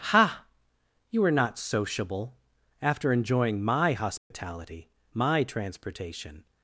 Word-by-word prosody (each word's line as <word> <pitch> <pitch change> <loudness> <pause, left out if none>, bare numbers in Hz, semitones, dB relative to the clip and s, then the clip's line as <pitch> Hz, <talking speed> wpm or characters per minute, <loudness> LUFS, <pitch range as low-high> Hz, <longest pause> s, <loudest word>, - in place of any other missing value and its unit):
"Ha! - - +6 0.7
You 225 -2 +3
are 160 -5 +4
not 120 -5 +2
sociable, 105 +2 -3 0.5
after 145 -2 +2
enjoying 120 -3 +2
my 145 +10 +3
hospitality, 85 - -7 0.3
my 145 +5 +3
transportation? 85 -7 -9
115 Hz, 100 wpm, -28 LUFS, 95-130 Hz, 0.7 s, Ha